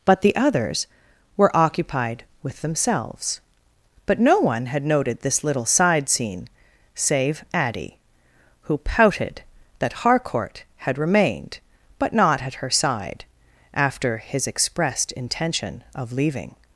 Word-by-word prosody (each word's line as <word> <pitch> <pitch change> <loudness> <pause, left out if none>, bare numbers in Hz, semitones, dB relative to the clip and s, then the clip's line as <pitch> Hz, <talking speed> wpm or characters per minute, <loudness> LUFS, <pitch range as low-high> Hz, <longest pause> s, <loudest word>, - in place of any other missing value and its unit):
But 190 -1 +5
the 205 -1 +4
others 290 +3 +1 0.5
were 200 -1 +5
occupied 150 -8 0 0.2
with 135 - -9
themselves, 160 +9 -2 0.7
but 200 0 +1
no 315 - +6
one 125 - 0
had 145 +2 -4
noted 140 -6 0
this 135 0 +1
little 140 -5 -2
side 155 +2 +4
scene 105 -8 0 0.5
save 145 +2 0
Addie, - - -3 0.6
who 155 - -2
pouted 210 +7 +2 0.4
that - - -2
Harcourt 250 - 0
had 135 -3 -4
remained, 185 +7 +1 0.4
but - - -1
not 210 -11 +4
at 130 0 -8
her 130 - -8
side, 125 -7 0 0.5
after 130 -4 0
his 130 +5 -4
expressed 160 -6 0
intention 130 0 -4
of 125 -2 -9
leaving. 135 0 -3
145 Hz, 125 wpm, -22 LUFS, 130-175 Hz, 0.7 s, no